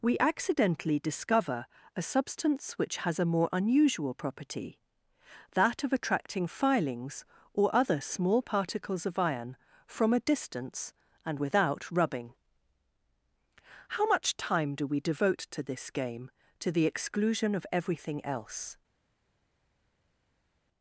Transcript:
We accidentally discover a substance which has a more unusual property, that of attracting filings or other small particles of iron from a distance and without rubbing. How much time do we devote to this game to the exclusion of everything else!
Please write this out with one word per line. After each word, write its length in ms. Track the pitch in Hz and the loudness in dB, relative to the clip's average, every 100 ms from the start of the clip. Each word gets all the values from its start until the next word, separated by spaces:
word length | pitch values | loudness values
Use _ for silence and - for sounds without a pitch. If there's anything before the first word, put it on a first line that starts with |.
We 140 | 226 - | 0 2
accidentally 800 | 294 - - 311 202 160 160 147 | 2 0 -2 2 2 2 0 0
discover 680 | 160 - - 226 170 120 - _ - | -2 -6 2 2 2 -6 -6 _ -10
a 60 | - | -8
substance 800 | 170 - - - 311 277 - - | 0 0 -2 -2 0 0 -4 -4
which 180 | - - | -4 -2
has 220 | 175 165 | -2 0
a 60 | |
more 220 | 175 165 165 | 2 2 2
unusual 640 | 180 208 262 302 - 143 | 0 2 4 4 2 -4
property, 640 | - 139 - - 127 - - _ _ _ _ - - - | -4 -6 -8 -10 -8 -8 -12 _ _ _ _ -20 -20 -6
that 320 | - 214 233 | 2 2 2
of 100 | 262 | -2
attracting 540 | 269 - 190 - 190 175 | 0 0 -2 -2 -4 -4
filings 760 | - 269 269 147 120 131 - - _ _ | 0 2 4 0 -2 -8 -10 -18 _ _
or 220 | - 202 | 0 4
other 260 | - - 151 | 4 2 0
small 420 | - - 180 226 | -2 -2 2 2
particles 640 | - 202 180 208 - 185 190 | 2 -2 -2 -6 -4 -4 -2
of 140 | 175 | 0
iron 380 | 175 127 120 131 _ _ _ | 0 0 -6 -12 _ _ _
from 280 | - 220 | 0 2
a 80 | 247 | 4
distance 720 | - 294 - 123 127 - - _ _ _ 165 | 2 0 -2 -8 -8 -10 -14 _ _ _ -6
and 140 | 147 | -2
without 520 | 143 202 165 - - | 2 4 2 0 -2
rubbing. 440 | 170 160 131 120 _ _ _ _ _ _ _ _ _ _ _ _ _ - - - | 2 2 0 -8 _ _ _ _ _ _ _ _ _ _ _ _ _ -20 -20 -10
How 180 | - 427 | 0 2
much 320 | 381 - - | 2 0 -6
time 380 | - 180 147 143 | 0 0 0 -2
do 100 | 139 | 0
we 140 | 143 | 0
devote 480 | 165 151 196 - - | 0 2 2 2 -6
to 140 | - | -8
this 260 | 135 131 - | -6 -8 -6
game 400 | - 127 117 127 _ _ _ | -6 -4 -6 -12 _ _ _
to 100 | 185 | 0
the 160 | 165 160 | 2 2
exclusion 680 | - - 208 220 220 214 202 | 0 -4 0 2 2 0 0
of 100 | - | 0
everything 520 | 175 170 170 - 147 | -2 0 -4 -4 -6
else! 540 | - 131 107 - - - _ _ _ _ _ _ _ _ _ _ _ _ _ _ _ _ _ _ _ _ | -4 -4 -6 -12 -12 -16 _ _ _ _ _ _ _ _ _ _ _ _ _ _ _ _ _ _ _ _